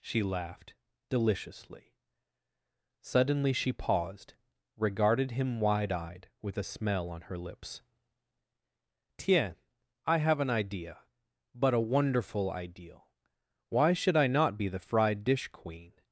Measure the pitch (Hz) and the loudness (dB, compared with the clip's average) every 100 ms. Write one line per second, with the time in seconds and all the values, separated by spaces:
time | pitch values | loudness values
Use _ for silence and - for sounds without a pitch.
0 | - 113 101 92 85 90 - _ _ _ | -2 -2 0 -2 -6 -12 -20 _ _ _
1 | _ 127 113 98 - - - - _ _ | _ 0 2 0 -6 -16 -18 -20 _ _
2 | _ _ _ _ _ _ _ _ _ _ | _ _ _ _ _ _ _ _ _ _
3 | - 127 127 143 139 127 131 123 - 95 | 0 2 2 2 0 0 -2 -4 -2 0
4 | 87 101 - _ _ _ _ - 107 98 | -2 -10 -20 _ _ _ _ -4 -2 2
5 | 104 117 131 120 131 117 104 104 104 87 | 2 2 0 -2 -2 0 2 2 0 -4
6 | 85 90 - _ 101 98 - - 107 98 | -6 -14 -20 _ -6 -6 -6 -4 -2 -2
7 | 87 85 - 90 87 - - - _ _ | -2 -8 -8 -8 -8 -12 -16 -16 _ _
8 | _ _ _ _ _ _ _ _ _ _ | _ _ _ _ _ _ _ _ _ _
9 | _ - - 180 101 - _ _ _ _ | _ -8 2 2 2 -6 _ _ _ _
10 | - 165 156 147 135 113 101 98 82 - | 0 2 2 2 2 0 -2 -6 -10 -14
11 | _ _ _ _ _ 123 135 120 113 135 | _ _ _ _ _ 0 2 4 2 2
12 | 143 127 - 104 95 90 90 87 85 - | 2 0 -2 -2 -2 -4 -10 -12 -18 -18
13 | _ _ _ _ _ _ _ 117 156 180 | _ _ _ _ _ _ _ 2 4 4
14 | - 156 135 135 151 107 98 95 - 113 | 4 4 4 4 2 0 -4 -4 0 2
15 | 110 104 104 135 - - - 82 85 _ | 4 2 2 0 0 -12 -14 -14 -18 _
16 | _ | _